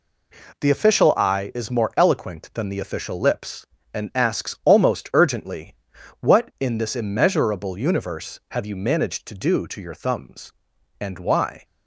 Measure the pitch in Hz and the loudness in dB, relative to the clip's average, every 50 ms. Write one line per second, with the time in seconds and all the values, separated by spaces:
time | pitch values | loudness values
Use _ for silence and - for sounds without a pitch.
0 | _ _ _ _ _ _ - - - - - _ - 143 135 - - 214 208 - | _ _ _ _ _ _ -20 -20 -20 -20 -10 _ 2 2 2 4 4 2 4 6
1 | 185 156 - - 101 98 98 98 98 101 - 120 113 110 123 120 113 104 _ - | 4 4 4 4 2 2 0 0 -4 -6 -6 -8 -6 -2 0 0 0 0 _ 2
2 | 175 180 139 - - 98 85 78 - - _ - 107 98 98 98 95 - - 92 | 4 4 4 0 -2 -10 -10 -10 -14 -8 _ -6 -4 -4 -4 -6 -6 -6 -6 -6
3 | - - 92 90 107 139 - - - - - - - _ _ _ _ _ - 107 | -6 -6 -6 0 2 2 0 0 -6 -14 -14 -16 -18 _ _ _ _ _ -8 -8
4 | 107 - _ 131 123 117 107 - - - - _ _ 151 190 220 175 120 101 - | -8 -4 _ 0 0 0 0 -4 -8 -10 -12 _ _ 6 6 6 6 4 2 0
5 | - - - 143 175 151 - 113 - 92 92 80 - - _ _ _ _ _ - | -6 0 2 2 4 4 2 -6 -6 -8 -10 -10 -10 -14 _ _ _ _ _ -20
6 | - - - _ - 123 175 226 - - _ _ 139 127 117 110 113 107 - 123 | -20 -20 -16 _ 4 4 4 4 4 -2 _ _ -2 -2 -2 -2 -4 -4 -4 -4
7 | 110 101 101 107 143 190 185 165 127 110 104 90 104 95 92 95 120 160 185 135 | -4 -2 0 2 2 2 2 2 0 0 0 -2 -4 -6 -6 -2 -2 -2 -2 -2
8 | 95 92 82 80 - - - - _ _ - 123 101 104 101 92 98 117 151 165 | -2 -4 -8 -8 -10 -14 -16 -20 _ _ -6 -6 -4 -4 -6 -4 0 0 0 0
9 | 127 92 - - _ - 107 98 110 160 190 131 85 82 - 107 90 85 80 - | 0 -2 -4 -10 _ -14 -12 -4 -2 0 0 0 -2 -6 -10 -10 -10 -10 -12 -4
10 | - 127 123 90 67 - - - - - _ _ _ _ _ _ _ _ _ _ | -4 -4 -4 -4 -6 -14 -20 -20 -20 -20 _ _ _ _ _ _ _ _ _ _
11 | 104 98 92 85 87 98 135 170 139 64 - - - _ _ _ _ | -8 -8 -8 -6 -2 0 0 0 0 -2 -6 -14 -20 _ _ _ _